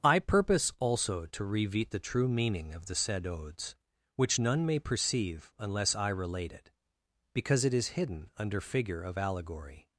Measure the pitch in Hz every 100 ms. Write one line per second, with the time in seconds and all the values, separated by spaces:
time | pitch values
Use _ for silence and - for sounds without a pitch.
0 | 143 170 - 202 196 160 - - 120 120
1 | - 90 82 - 101 107 104 104 113 98
2 | - 123 127 117 117 92 78 82 87 90
3 | - 98 90 82 76 - - - _ _
4 | _ - 131 - 117 147 160 151 - 117
5 | - 127 95 80 - - 104 101 101 107
6 | 101 92 90 90 85 - _ _ _ _
7 | _ _ _ - - 135 131 123 - -
8 | 165 82 - - 107 98 - 131 110 85
9 | 90 92 98 92 82 80 73 67 _